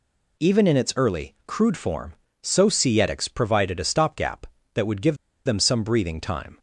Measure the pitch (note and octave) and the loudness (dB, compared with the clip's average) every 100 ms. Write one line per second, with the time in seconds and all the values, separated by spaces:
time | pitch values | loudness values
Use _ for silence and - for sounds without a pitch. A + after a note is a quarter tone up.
0 | _ _ _ _ E3 G3+ G3 C#3 A2+ - | _ _ _ _ 2 4 4 4 2 0
1 | B2+ E2+ C#2+ _ - - A3+ E3+ - D2 | 0 0 -8 _ -12 0 0 0 -4 -6
2 | C2+ - _ _ - - G3+ - C#3 G#2+ | -8 -18 _ _ -2 2 2 2 2 2
3 | F2+ D2+ - - A2 G#2+ F#2+ F2+ E2+ - | 2 -2 -8 -4 0 2 0 -2 -2 0
4 | D#3 - D2 - - _ _ A#2 G#2 G2+ | -2 -2 -6 -6 -18 _ _ -4 -4 0
5 | C3+ D3+ _ _ - G#2 - A#2+ G#2+ A#2 | -2 -2 _ _ -4 0 0 0 0 0
6 | E2+ D#2+ - D#2 C2 - | 0 -6 -6 -6 -8 -18